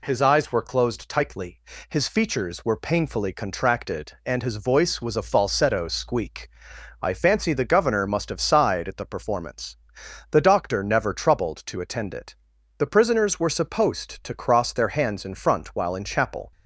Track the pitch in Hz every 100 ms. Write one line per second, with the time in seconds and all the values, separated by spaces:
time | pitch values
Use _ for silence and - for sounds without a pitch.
0 | - 123 135 151 - 117 - 127 120 110
1 | - 147 147 - 90 - - - - 151
2 | - 220 220 123 90 87 113 107 - 170
3 | 156 117 98 - 101 - 127 120 - 80
4 | 76 - - 127 123 104 127 135 170 -
5 | 117 110 - 113 101 - 143 101 85 -
6 | - 117 104 - - - - - - -
7 | 92 92 175 214 - 131 123 175 160 104
8 | 98 101 - 98 - 151 123 92 85 -
9 | 98 92 - 98 82 - - - _ -
10 | - - - 151 165 196 - 104 101 110
11 | 104 92 - 151 87 76 - 92 87 123
12 | 101 64 - - _ _ _ _ 143 208
13 | 233 226 208 - 165 - 156 - 202 104
14 | - - - 117 - 120 120 - 110 151
15 | 127 101 98 95 175 101 - - 87 92
16 | 104 - 131 - - _